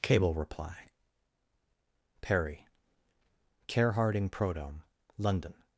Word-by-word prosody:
Cable 90 -3 +5
reply, 80 -1 -7 1.5
Perry, 80 -6 0 1.0
Care 120 -1 +4
Harding 105 -3 +2
"Prodome," 80 -7 -4 0.4
London. 95 -5 -1
90 Hz, 75 wpm, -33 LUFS, 80-105 Hz, 1.5 s, Cable